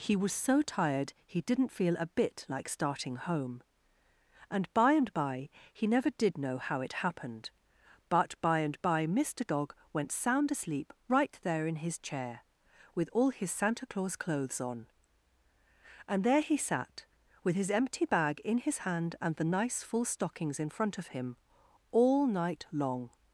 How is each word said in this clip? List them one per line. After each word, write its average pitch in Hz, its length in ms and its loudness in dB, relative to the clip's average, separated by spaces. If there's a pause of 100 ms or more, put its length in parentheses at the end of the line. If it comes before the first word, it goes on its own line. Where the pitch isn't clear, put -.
He 214 140 2
was 196 180 0
so 277 300 4
tired 143 500 0 (140)
he 175 140 -2
didn't 247 360 0
feel 175 220 2
a 165 80 -4
bit - 420 -2
like 131 180 -6
starting 139 500 -4
home, 127 440 -4 (880)
and 190 240 -2
by 247 200 8
and 285 200 2
by 139 360 -2 (220)
he - 140 -4
never 240 240 4
did 202 300 0
know 135 180 -2
how 135 240 -2
it - 240 -4
happened 117 460 -6 (580)
but 170 320 4
by 165 200 4
and 147 200 -2
by 160 240 2
Mister 233 380 0
Dog 147 320 -2 (180)
went 147 180 -2
sound 277 400 0
asleep 151 400 -4 (180)
right 262 320 2
there 160 260 0
in 160 160 -4
his 170 160 -4
chair, 123 460 -8 (500)
with 170 160 0
all 254 180 4
his 196 220 -4
Santa - 340 -2
Claus 190 300 -6
clothes 139 460 -4
on. 120 260 -6 (1200)
And 196 160 0
there 262 180 4
he 302 160 0
sat, - 480 -4 (380)
with 175 120 2
his 190 140 0
empty 247 360 0
bag 156 340 2
in 233 200 -2
his - 200 -2
hand 170 420 -2
and 160 140 -2
the 165 160 0
nice 208 320 -2
full 233 220 -2
stockings 160 560 -4
in 151 80 -2
front 208 280 -2
of 185 100 -10
him, 127 300 -8 (540)
all 262 340 6
night 180 460 0
long. 127 400 -2 (220)